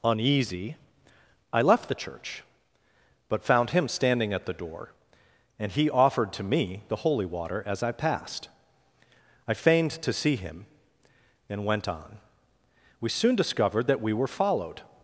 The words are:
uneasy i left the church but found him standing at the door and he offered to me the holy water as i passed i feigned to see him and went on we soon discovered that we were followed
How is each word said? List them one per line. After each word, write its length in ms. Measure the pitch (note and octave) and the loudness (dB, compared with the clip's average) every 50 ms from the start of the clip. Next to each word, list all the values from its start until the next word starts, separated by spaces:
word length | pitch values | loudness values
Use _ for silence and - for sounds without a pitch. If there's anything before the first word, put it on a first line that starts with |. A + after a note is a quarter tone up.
| - | 4
uneasy 720 | A#2 A2+ G#2+ A2+ C3+ C#3+ C#3 B2 - F#2 F2+ G2 A#2 D#3+ - - _ _ _ _ - _ _ _ _ _ _ _ _ - | 2 2 4 2 2 2 2 0 -2 -4 -8 -8 -10 -12 -14 -20 _ _ _ _ -20 _ _ _ _ _ _ _ _ 0
i 80 | A#2 | 4
left 260 | B2 D#3+ A3+ B3 - | 6 6 4 4 2
the 80 | - - | -6 -6
church 480 | - - - C2+ - - - - - - _ _ _ _ _ _ _ _ _ _ _ _ _ _ _ _ _ | -6 -6 -12 -12 -12 -12 -12 -12 -12 -16 _ _ _ _ _ _ _ _ _ _ _ _ _ _ _ _ _
but 140 | G#2+ G#2 - | -4 -2 2
found 280 | - C3 A#2+ A#2+ A#2 | 4 4 4 4 4
him 160 | - F3+ D#3 | 2 0 0
standing 460 | A#2+ - - C#3+ B2+ B2 A#2+ A2+ G#2 G2+ | 0 -2 0 2 2 4 2 2 0 -2
at 120 | F#2 - | -2 -4
the 80 | - F2 | -6 -8
door 400 | - F2 D#2+ E2 - - - _ _ _ _ _ _ _ _ _ _ _ _ _ - | -6 -8 -10 -10 -12 -14 -16 _ _ _ _ _ _ _ _ _ _ _ _ _ -8
and 100 | G#2+ F#2+ F2 | -8 -4 0
he 180 | C#3+ D3+ D3 | 0 0 2
offered 420 | B2+ B2+ C3 C#3 - B2+ A2+ G2 - | 6 6 6 6 6 2 -2 -2 -4
to 80 | - | -8
me 400 | G2+ G2 B2 E3 A#2+ F2+ F#2+ A2 - | -2 0 0 0 0 -2 -6 -12 -6
the 80 | - A2 | -6 -6
holy 300 | - - D#3+ D3 A#2 F#2+ | -2 0 0 0 0 -2
water 380 | E2+ F2 E2+ E2+ D#2+ F2 G#2+ G2 | -4 -4 -6 -6 -4 -6 -6 -4
as 160 | G#2 G2+ - B2 | -4 -4 -2 -4
i 80 | A#2+ | -4
passed 580 | A#2+ - D3 D#3+ B2 E2 - - - - - - _ _ _ _ _ _ _ _ _ _ _ _ _ _ _ _ _ _ _ | -4 -2 -2 -2 -2 -2 -6 -10 -12 -12 -14 -16 _ _ _ _ _ _ _ _ _ _ _ _ _ _ _ _ _ _ _
i 60 | - A2 | -4 -4
feigned 380 | - - E3 E3 E3 E3 D3+ | 4 4 4 6 6 2 0
to 200 | - - - C3 | -4 -4 -4 -4
see 240 | A2 - - D3+ C#3+ | -4 0 0 0 0
him 300 | G#2+ F#2 D#2 - E2+ G#2 - _ _ _ _ _ _ _ _ _ _ _ _ _ _ _ | 0 -4 -10 -12 -14 -18 -20 _ _ _ _ _ _ _ _ _ _ _ _ _ _ _
and 200 | _ G#2 G2+ G2+ | _ -8 -4 0
went 200 | G#2 G#2+ G#2 - | 0 -2 0 -2
on 300 | G2+ E2+ D#2 D2 - G#2+ - - _ _ _ _ _ _ _ _ _ _ _ _ _ _ _ | -6 -8 -8 -12 -18 -20 -20 -20 _ _ _ _ _ _ _ _ _ _ _ _ _ _ _
we 100 | A#2 A2+ | -4 -4
soon 260 | - - - A#3+ B3+ | -2 2 2 2 4
discovered 520 | G#3 E3 - - - A2 G2 G2 A2 A#2+ | 2 0 0 2 2 2 2 2 2 2
that 140 | B2+ C#3 B2+ | 2 0 2
we 140 | A2 A2 G#2+ | 0 -2 0
were 120 | A2 C3 | 0 -2
followed 540 | C3 - - G3 G3+ F#3 A2+ F2 D#2+ - - - - - _ | -4 0 0 0 0 0 -2 -4 -8 -10 -14 -20 -20 -20 _